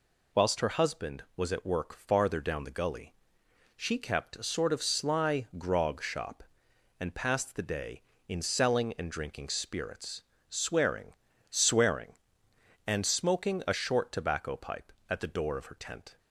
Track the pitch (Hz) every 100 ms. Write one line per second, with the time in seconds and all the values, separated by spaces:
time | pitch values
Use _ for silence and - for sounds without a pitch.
0 | _ _ _ - 104 - 110 - 165 -
1 | 80 71 - - 90 92 92 85 - -
2 | - 101 101 85 71 76 69 69 87 64
3 | - _ _ _ _ _ _ _ - 240
4 | - 87 - - 117 - 165 151 - -
5 | 143 156 156 147 113 90 87 90 80 73
6 | - - - - - _ _ _ _ _
7 | 90 - 127 131 - - 82 78 60 60
8 | _ _ - 90 - - 123 120 117 -
9 | 85 80 76 - 69 - - 90 60 -
10 | - - _ _ _ - - 165 117 55
11 | 95 - _ _ _ - - 113 117 69
12 | 55 - _ _ _ _ _ _ - 104
13 | 101 - 175 180 202 190 - - - 127
14 | - - 80 73 - 67 - - - _
15 | _ - 82 87 76 69 - - - 58
16 | - _ _